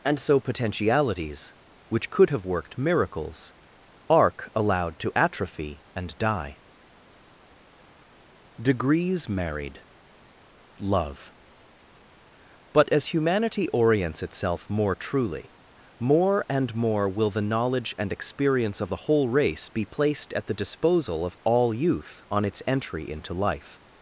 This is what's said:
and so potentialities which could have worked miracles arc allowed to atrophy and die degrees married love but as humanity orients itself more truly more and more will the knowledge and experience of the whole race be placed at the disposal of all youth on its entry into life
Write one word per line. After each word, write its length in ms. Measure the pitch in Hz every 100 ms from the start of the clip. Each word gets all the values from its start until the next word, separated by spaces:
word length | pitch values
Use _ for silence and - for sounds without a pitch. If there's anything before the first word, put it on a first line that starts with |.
and 160 | 139 147
so 200 | - 139
potentialities 1120 | - 117 117 - 104 135 135 90 78 73 - - - - -
which 200 | 113 -
could 220 | - 190
have 140 | 139
worked 320 | 92 87 - -
miracles 760 | 143 165 92 82 76 73 - - - - - - -
arc 400 | 160 101 - -
allowed 440 | 110 104 92 87 80
to 120 | 110
atrophy 680 | - 160 - 92 - 76 73 -
and 220 | 92 90 -
die 420 | 110 101 73 - - - - - - - - - - - - - - - - - - - - -
degrees 680 | 117 127 127 160 180 180 -
married 560 | 95 85 73 71 67 - - - - - - - - - -
love 560 | 101 98 73 69 - - - - - - - - - - - - - - -
but 180 | 151 -
as 160 | 151 -
humanity 600 | 170 160 196 226 - 180
orients 540 | 120 113 107 85 78
itself 440 | 90 - 95 85 -
more 260 | 104 104
truly 580 | 90 - 139 113 69 - - - - - -
more 460 | 120 156 185 202 -
and 240 | 135 127
more 340 | 110 117 104 101
will 220 | 95 110
the 140 | 104
knowledge 500 | 104 113 123 127 113 -
and 120 | 104
experience 680 | - - - 139 131 110 101
of 80 | 95
the 160 | 92
whole 240 | - 151 127
race 400 | 131 120 78 -
be 180 | 113
placed 480 | 101 - 147 147 -
at 140 | - -
the 120 | 107
disposal 680 | 98 - 160 175 143 80
of 120 | 87 -
all 300 | 107 120 120
youth 500 | 113 175 95 - - -
on 160 | 104 104
its 160 | - -
entry 420 | 135 - 82 73
into 240 | 76 -
life 460 | 87 101 73 - - - -